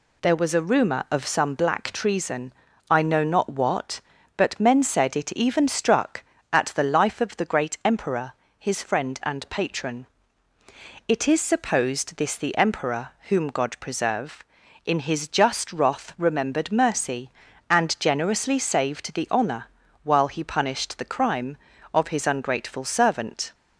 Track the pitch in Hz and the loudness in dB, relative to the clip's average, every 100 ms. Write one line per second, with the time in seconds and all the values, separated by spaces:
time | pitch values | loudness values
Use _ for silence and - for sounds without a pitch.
0 | _ _ 170 165 170 170 165 269 208 131 | _ _ 0 2 2 0 2 2 2 0
1 | - 143 - - 147 139 170 - - - | -2 -4 -2 0 0 0 -2 -2 -8 -2
2 | 208 196 - 127 127 _ _ _ _ 160 | -2 -2 -4 -8 -10 _ _ _ _ 2
3 | 156 156 151 175 - 139 127 175 - - | 4 2 2 0 0 0 0 0 -6 -14
4 | _ _ _ - 190 - 220 269 269 165 | _ _ _ 0 0 4 4 4 2 2
5 | 135 147 - - 240 311 285 - - 165 | 0 -2 -6 -2 0 2 0 0 4 2
6 | - - _ _ _ 165 - - 139 156 | 2 -12 _ _ _ 0 0 -2 2 4
7 | 208 - 233 - 175 156 156 - 214 226 | 2 0 -6 -4 0 0 0 -2 0 0
8 | - 123 131 _ _ _ - 196 - 175 | -2 -4 -6 _ _ _ -4 -4 -2 -2
9 | 131 135 - 139 - - 170 - 131 120 | -2 -4 -6 -6 -6 -6 -4 -4 -8 -10
10 | 127 _ _ _ _ _ - - - - | -14 _ _ _ _ _ -20 -20 -20 -16
11 | - 226 - 320 - - - 143 123 139 | -2 0 4 2 2 -2 2 2 2 -2
12 | - - 147 - 143 - 202 - 127 117 | -6 -4 -4 -2 -4 2 0 0 -6 -6
13 | 120 _ - 190 151 127 120 - - 127 | -8 _ -2 0 0 -2 -4 -4 -10 -2
14 | 117 107 143 - - _ _ _ - 165 | -2 -2 -8 -16 -20 _ _ _ -4 -2
15 | 135 156 151 - 226 - - 160 135 143 | 0 -4 -2 2 4 2 -6 2 0 0
16 | - - 170 151 135 143 160 214 254 190 | -12 0 0 0 -2 -4 -2 2 2 0
17 | - 123 131 _ - _ _ 175 160 - | -6 -8 -10 _ -20 _ _ 2 2 0
18 | 160 143 175 214 - 269 - 156 139 147 | 0 2 0 -2 -2 -2 0 0 0 -4
19 | - - 156 - 175 117 - _ _ _ | -8 -6 0 2 2 0 -8 _ _ _
20 | 147 143 139 - 156 160 139 131 - - | 2 4 4 -2 -4 -2 -2 -4 -8 -8
21 | - - 254 135 123 147 _ _ - 160 | -10 -2 0 0 -6 -10 _ _ -2 0
22 | 160 151 143 139 131 120 - - 131 - | 0 0 0 0 -2 -4 -4 -8 -4 2
23 | 233 - 113 - - _ _ | 2 2 -8 -8 -10 _ _